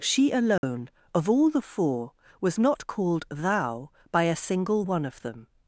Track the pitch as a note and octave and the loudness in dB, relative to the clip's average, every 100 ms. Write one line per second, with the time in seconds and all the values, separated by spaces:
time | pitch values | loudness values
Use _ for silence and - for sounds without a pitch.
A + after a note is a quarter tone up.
0 | - - C#4 C4 A#3 G3 C3 B2 B2 _ | 0 2 2 2 2 2 0 -6 -10 _
1 | _ F3 D#3+ B3+ D#4 D4+ - - D#3+ B2 | _ 0 2 4 4 2 -4 -2 0 0
2 | A#2 _ _ _ F#3+ F#3+ B3+ - - - | -6 _ _ _ -2 2 2 2 -6 -4
3 | F3+ E3 - C#3+ F3 G3+ B2+ A#2 C#3+ _ | 0 -2 -4 -4 -2 0 -2 -6 -12 _
4 | _ E3+ E3+ D#3+ - F#3 F#3 G#3+ F#3+ F3 | _ 0 2 -2 -2 -2 0 -2 0 -2
5 | C#3+ - A#2+ A2+ A2+ _ | -4 -6 -12 -12 -20 _